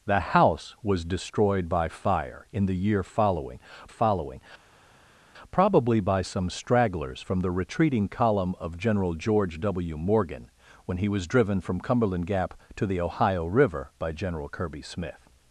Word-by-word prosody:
The - - +1
house - - +4
was 95 -4 -1
destroyed 95 +1 0
by 85 -2 +1
fire - - -3
in 100 - 0
the 95 -1 -1
year 100 +1 +1
following 100 -1 -1 0.3
following, - - -1 1.1
probably 175 - +5
by 95 -1 +1
some 90 0 -3
stragglers 90 - 0
from 95 - -3
the 90 0 -1
retreating 100 - +1
column 100 -6 +1
of 85 +1 -8
General 95 -3 0
George 90 -1 0
W. 90 -4 -3
Morgan, 90 - 0 0.3
when 90 -1 -4
he 105 - 0
was 100 -4 -2
driven 105 -5 +3
from 90 +1 -4
Cumberland 105 -9 0
Gap 90 -3 -1 0.2
to - - -2
the 95 -2 -2
Ohio 85 0 0
river 85 - +2
by 80 - -4
General 75 -2 -6
Kirby - - -8
Smith. - - -10
95 Hz, 150 wpm, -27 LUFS, 85-105 Hz, 1.1 s, probably